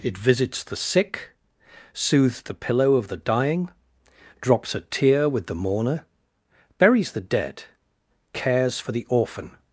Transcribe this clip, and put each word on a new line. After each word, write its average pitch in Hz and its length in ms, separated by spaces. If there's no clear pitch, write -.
It 107 160
visits 123 460
the - 120
sick, - 560
soothes 135 480
the - 140
pillow 135 400
of 117 120
the 92 100
dying, 139 520
drops 120 320
a - 80
tear 139 480
with 117 160
the 90 100
mourner, 107 500
buries 214 320
the 107 100
dead, 92 440
cares 127 460
for - 160
the 117 160
orphan. 113 480